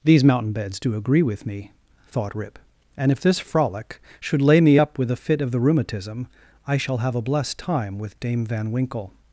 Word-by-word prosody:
"These 155 -2 +7
mountain 125 -6 +4
beds 100 -3 -6
do 120 -2 -2
agree 130 +10 +2
with 105 -11 -3
me," 100 -2 -10 0.3
thought 100 0 -5
Rip, 105 -1 -9 0.4
"and 140 0 +2
if 135 - -1
this 185 0 +3
frolic, 120 - -3 0.2
should 150 - -1
lay 150 +3 +7
me 150 -3 +7
up 150 0 +3
with 130 -2 -2
a 125 - -1
fit 155 +2 -1
of 135 -4 -2
the 125 - -1
rheumatism, 120 -4 -1 0.4
I 140 0 0
shall 130 -2 -2
have 125 +2 -2
a 120 - -2
blessed 140 +1 -2
time 110 - -4
with 105 -2 -11
Dame 120 -1 -3
Van 110 -1 -5
Winkle." 120 -5 -5
125 Hz, 210 wpm, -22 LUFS, 110-140 Hz, 0.4 s, These